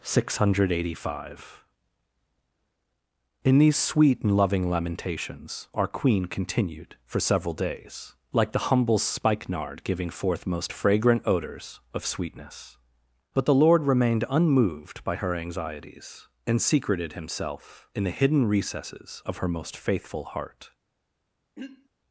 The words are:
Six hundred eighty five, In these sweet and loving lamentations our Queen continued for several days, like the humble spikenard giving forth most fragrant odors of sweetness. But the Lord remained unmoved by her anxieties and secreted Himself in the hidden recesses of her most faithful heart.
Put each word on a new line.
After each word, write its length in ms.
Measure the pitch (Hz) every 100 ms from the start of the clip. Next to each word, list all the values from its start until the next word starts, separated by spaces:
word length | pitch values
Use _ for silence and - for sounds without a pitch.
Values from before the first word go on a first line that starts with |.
Six 340 | - 127 - -
hundred 340 | 104 98 98
eighty 500 | 85 85 80 - 73
five, 400 | 71 - - - _ _ _ _ _ _ _ _ _ _ _ _ _ _ _ _ _ _
In 140 | 131 139
these 180 | 151 147
sweet 460 | - 156 151 127
and 120 | 107
loving 320 | 101 95 95 90
lamentations 1000 | 87 85 87 92 80 - 73 73 - -
our 100 | -
Queen 400 | 95 - 135 101
continued 720 | 90 - 92 - 90 80 87 -
for 140 | _ 98
several 340 | - 95 87
days, 640 | 80 90 71 - - - _ _
like 180 | 117 110
the 140 | 107
humble 320 | - 127 117 107
spikenard 840 | - - 110 107 - 85 73 71
giving 260 | - 90 87
forth 380 | - 95 85 -
most 260 | 85 -
fragrant 520 | - 101 107 117 117 -
odors 560 | 90 76 71 - - _
of 120 | - -
sweetness. 720 | - 82 - 73 - - _ _ _ _ _ _
But 100 | 139
the 100 | 131
Lord 320 | 135 160 170 143
remained 380 | 127 120 117 110
unmoved 760 | 143 170 135 104 76 76 -
by 120 | - 87
her 200 | 95 87
anxieties 920 | 85 85 80 76 - 73 - - - _ -
and 140 | 117
secreted 500 | - 147 - 90 82
Himself 760 | - 80 - 80 71 - - _
in 100 | -
the 140 | 98 -
hidden 280 | 139 151 113
recesses 760 | 104 - 78 - - - -
of 120 | - 90
her 100 | 90
most 280 | 85 -
faithful 500 | - - 95 - 78
heart. 440 | 73 - 71 _ - _ _ _ _ _ _ _ _ - 269 269 _ _ _